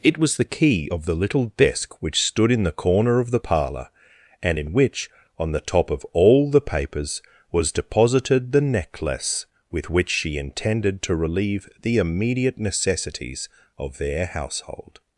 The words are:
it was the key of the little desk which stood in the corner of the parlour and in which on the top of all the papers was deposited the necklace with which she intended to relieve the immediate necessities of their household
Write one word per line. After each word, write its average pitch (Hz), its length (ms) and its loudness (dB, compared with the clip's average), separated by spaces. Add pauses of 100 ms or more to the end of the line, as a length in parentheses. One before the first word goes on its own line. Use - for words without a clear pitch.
it 160 140 6
was 156 200 0
the 120 80 2
key 117 440 0
of 80 160 -4
the 82 100 -2
little 104 420 -2
desk - 440 0
which 80 220 -2
stood 113 300 2
in 110 100 2
the 85 80 0
corner 110 480 2
of 120 120 -2
the 120 80 0
parlour 69 520 -2 (540)
and 82 180 0
in 76 140 -6
which 123 360 2 (300)
on 80 140 -2
the 76 80 -2
top - 320 0
of 73 140 -4
all 127 440 6
the 139 100 6
papers 73 600 -6 (300)
was 82 200 0
deposited 123 800 2
the 143 100 4
necklace 85 840 -4 (240)
with 82 200 -6
which 87 200 2
she - 260 -4
intended 98 680 -2
to 90 120 0
relieve 92 540 -2 (120)
the 117 160 0
immediate 117 600 0
necessities - 920 -4 (300)
of 67 200 -8
their 71 280 -2
household - 760 -10 (180)